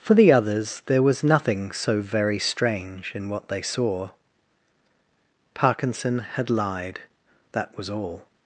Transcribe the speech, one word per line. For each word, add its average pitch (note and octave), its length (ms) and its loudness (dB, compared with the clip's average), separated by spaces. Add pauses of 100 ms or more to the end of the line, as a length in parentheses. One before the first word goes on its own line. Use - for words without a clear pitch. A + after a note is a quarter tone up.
For - 140 4
the G#3 160 10
others G#2+ 560 2
there C3 160 4
was C3+ 200 2
nothing A#2 480 2
so G#2 300 -2
very G#2 380 -2
strange F#2+ 720 -4
in G2+ 160 -8
what G#2 200 -8
they G2 120 -6
saw; G2+ 480 -4 (1400)
Parkinson B2 800 -2
had B2 160 -6
lied, F#2+ 520 -4 (500)
that - 260 -4
was G2 100 -8
all. G#2 380 -8 (200)